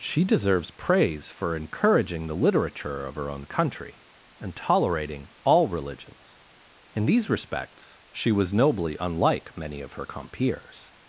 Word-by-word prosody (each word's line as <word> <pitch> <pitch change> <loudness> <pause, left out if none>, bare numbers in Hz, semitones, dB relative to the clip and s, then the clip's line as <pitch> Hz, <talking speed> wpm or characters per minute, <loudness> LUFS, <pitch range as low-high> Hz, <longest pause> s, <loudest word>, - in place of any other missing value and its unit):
She 160 - +2
deserves 95 - +2
praise 75 -2 +1
for 85 - -4
encouraging 80 +1 +1
the 80 -1 -5
literature 70 -3 0
of 65 - -9
her 70 -1 -6
own 70 0 -9
country, - - -3 0.4
and - - -9
tolerating 75 -4 0
all - - +6
religions; 70 -1 -10 0.6
in 105 -1 0
these 230 - +3
respects - - -5
she 115 - 0
was 100 -3 +2
nobly 100 - +2
unlike 85 -1 0
many 75 -2 -8
of 70 - -11
her - - -9
compeers. - - -5
80 Hz, 140 wpm, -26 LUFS, 75-100 Hz, 0.6 s, all